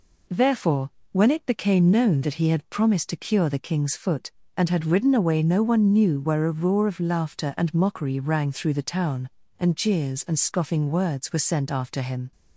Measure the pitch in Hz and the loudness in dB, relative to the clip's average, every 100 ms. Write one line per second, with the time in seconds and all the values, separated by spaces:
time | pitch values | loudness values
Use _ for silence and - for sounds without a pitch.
0 | _ _ _ 180 269 262 170 139 135 - | _ _ _ 0 2 2 0 0 -4 -10
1 | - 185 220 320 - 233 208 185 175 214 | -6 2 2 2 -2 -2 2 4 6 4
2 | 240 143 143 - 160 160 _ - 220 190 | 4 2 0 0 0 0 _ -2 0 0
3 | - - - 214 160 135 - 151 147 - | -2 -10 -2 0 2 -2 -2 -2 -2 -4
4 | - 143 - - - - 170 175 156 180 | -4 -4 -6 -20 -12 -2 0 0 2 2
5 | 262 262 170 160 160 185 220 233 202 208 | 4 2 2 2 2 2 2 2 4 4
6 | 208 139 143 151 160 156 180 202 214 180 | 4 2 0 0 0 0 0 2 0 -2
7 | 170 170 160 - 147 139 170 165 196 - | -2 -2 -4 -4 -6 -2 0 2 0 -2
8 | 139 135 139 156 143 135 160 143 - 180 | -4 -4 -2 -2 -2 -2 -2 -2 -4 -4
9 | 170 127 127 - - _ 175 160 214 185 | -2 -4 -8 -14 -20 _ -2 0 0 0
10 | 139 131 - 160 - 185 160 156 147 170 | -2 -6 -4 -2 -2 -2 -2 -2 0 -2
11 | 185 139 - 139 - 151 139 139 127 139 | -2 -4 -4 -4 -2 -2 -2 -4 -4 -6
12 | 127 127 127 _ _ | -6 -6 -8 _ _